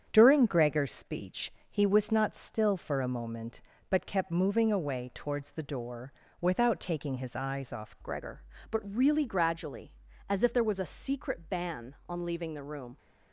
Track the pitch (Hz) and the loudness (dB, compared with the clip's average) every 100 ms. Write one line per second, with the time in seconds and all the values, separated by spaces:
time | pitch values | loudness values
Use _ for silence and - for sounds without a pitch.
0 | _ 214 240 294 233 170 151 151 139 - | _ 8 10 8 6 6 4 2 -2 -6
1 | - - 92 - - - _ - 202 208 | -8 -8 -8 -10 -10 -12 _ 2 4 4
2 | 208 220 214 - - - 214 190 - 139 | 4 2 2 -2 -8 0 0 0 -2 -2
3 | 127 123 117 117 226 - - _ _ 190 | 0 -2 -4 -6 -8 -10 -20 _ _ -2
4 | - 202 - 170 190 208 220 202 147 127 | 0 -4 0 0 2 2 2 0 -2 -4
5 | 123 - - 143 139 - 147 135 120 120 | -6 -8 -4 -4 -4 -10 -6 -6 -6 -8
6 | 127 _ _ _ 175 185 240 185 - 156 | -10 _ _ _ 0 2 2 0 -2 -4
7 | 147 131 127 131 135 139 135 117 107 - | -2 -4 -4 -6 -4 -6 -6 -8 -10 -14
8 | - 147 131 123 - - - 220 202 208 | -8 -8 -8 -14 -18 -20 -6 -6 -4 2
9 | 269 302 254 190 165 170 151 120 - - | 2 2 0 2 0 0 -6 -10 -14 -20
10 | - - - 196 233 240 220 190 185 - | -20 -20 -4 0 2 2 0 0 -4 -6
11 | - 269 - - 165 175 175 139 117 147 | -4 -4 -4 -8 -4 -4 -4 -6 -10 -16
12 | - 175 175 170 165 151 143 147 123 123 | -8 -6 -4 -4 -4 -6 -8 -8 -10 -14
13 | _ _ _ | _ _ _